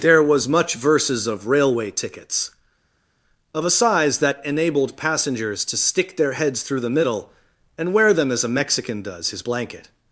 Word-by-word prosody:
There 160 -1 +7
was 145 -4 +2
much 170 +2 +2
verses 140 -3 +1
of 105 -3 -5
railway 125 -5 +1
tickets, - - -4 1.0
of 155 +2 -3
a - - +1
size 175 - +4
that 140 -2 +1
enabled 145 -2 -1
passengers 130 -9 -2
to - - -3
stick 185 0 +1
their 150 -4 +1
heads 135 -4 -2
through 135 -1 -4
the 120 +2 -3
middle 165 - -1 0.5
and 175 +5 -3
wear 215 -1 +6
them 160 -8 0
as 120 0 +1
a 120 - -4
Mexican 130 -4 -1
does 90 -3 -5
his 100 -4 -9
blanket. 120 +4 -7
140 Hz, 170 wpm, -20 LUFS, 120-155 Hz, 1.0 s, There